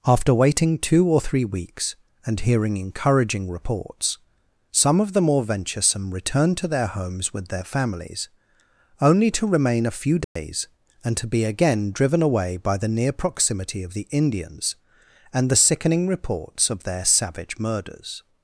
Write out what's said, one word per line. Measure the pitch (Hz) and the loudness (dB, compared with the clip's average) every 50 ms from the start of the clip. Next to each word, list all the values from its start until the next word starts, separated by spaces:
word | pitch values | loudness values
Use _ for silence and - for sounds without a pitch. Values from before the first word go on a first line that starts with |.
| - | 4
After | 135 123 - - 151 127 | 4 4 4 6 4 4
waiting | 113 131 143 147 - 165 160 165 151 | 6 4 4 4 4 2 2 2 0
two | - - 160 165 180 | 0 2 4 4 4
or | 175 160 143 | 6 4 2
three | - - - 135 123 | 2 2 -2 -2 -2
weeks, | 101 101 92 85 - _ - - - - _ _ _ _ _ - | -2 -4 -6 -8 -8 _ -8 -8 -8 -8 _ _ _ _ _ -4
and | 113 110 101 | -4 -2 0
hearing | - 117 120 113 107 107 104 98 | 2 2 2 2 2 0 -2 -2
encouraging | 95 95 - - - 143 139 135 123 104 - 101 95 90 | -4 -8 -10 -2 2 4 4 4 2 2 -2 -4 -4 -6
reports, | 87 87 - - 117 95 - - - _ - - - - _ _ _ _ _ _ _ _ _ _ | -8 -6 -4 -4 -4 -4 -6 -12 -10 _ -6 -6 -6 -6 _ _ _ _ _ _ _ _ _ _
some | - - - 139 156 185 | -2 2 2 4 4 4
of | 214 202 | 2 2
the | 185 202 | 0 2
more | 175 156 143 139 120 | 2 4 2 2 0
venturesome | 104 110 98 90 - - 107 - - - 104 98 95 92 | 0 -4 -4 -4 -8 -6 0 0 0 0 0 -6 -6 -6
returned | 92 - - - 139 151 180 180 | -6 -6 -2 2 2 2 2 2
to | - - 165 | -2 -2 -4
their | 156 135 120 | -2 -2 -2
homes | 98 - 104 92 90 92 92 95 - - | -2 -4 -6 -6 -6 -4 -4 -4 -4 -4
with | 104 92 - | -4 -8 -6
their | 101 92 92 | -8 -8 -8
families, | - - 139 131 117 95 85 80 - - - - - _ _ _ _ _ _ _ _ _ _ _ _ _ _ | -4 -2 -2 -2 -2 -4 -6 -10 -12 -12 -12 -12 -12 _ _ _ _ _ _ _ _ _ _ _ _ _ _
only | 139 147 170 196 226 226 | 4 6 6 6 4 2
to | - - 226 | 2 0 0
remain | 208 185 151 139 123 120 117 117 | 2 2 2 4 2 2 2 0
a | 117 - - | 0 -4 -2
few | - 139 165 175 | -2 0 0 0
days, | - _ _ 82 76 76 - - - _ _ _ _ _ _ _ - | -2 _ _ -10 -10 -8 -8 -10 -10 _ _ _ _ _ _ _ -4
and | 120 117 - | -4 -4 -2
to | - | -4
be | 110 117 117 110 | -2 0 0 0
again | 107 107 - 175 160 120 107 104 101 | 0 2 2 2 2 2 2 0 -2
driven | 98 - 135 135 156 170 | 0 0 2 2 4 2
away | 160 151 123 107 92 90 90 | 2 2 2 2 0 -2 -4
by | 90 - 101 98 98 | -4 -2 -2 -2 0
the | 113 113 | 0 -2
near | 110 113 120 139 | 0 0 0 -2
proximity | 139 - - 180 - - - - 113 95 95 - - 101 | -2 -2 -4 -4 -2 0 -2 0 0 -4 -6 -8 -8 -8
of | 92 87 | -10 -8
the | 92 104 - _ | -8 -10 -8 _
Indians, | - 143 151 147 110 95 82 - 76 - - - - _ _ _ _ _ _ _ _ _ _ - - | 0 0 2 2 0 -2 -6 -8 -12 -8 -8 -8 -8 _ _ _ _ _ _ _ _ _ _ -4 -2
and | 131 127 127 | 0 2 2
the | 131 - | 4 4
sickening | - - 160 - - 165 165 170 180 185 | 4 2 2 2 2 0 2 2 0 -2
reports | 185 180 - - 104 82 78 - _ - - - | -4 -4 -4 -6 -6 -6 -6 -12 _ -2 -2 -2
of | 117 90 - | -2 -6 -6
their | 98 90 90 90 | -8 -6 -4 0
savage | - - - 117 90 82 - 85 - - - | 0 2 2 0 -4 -8 -12 -12 -12 -8 -6
murders. | 110 110 113 104 - - - - - - - - _ _ _ _ | -4 -4 -4 -4 -6 -10 -16 -16 -14 -14 -14 -14 _ _ _ _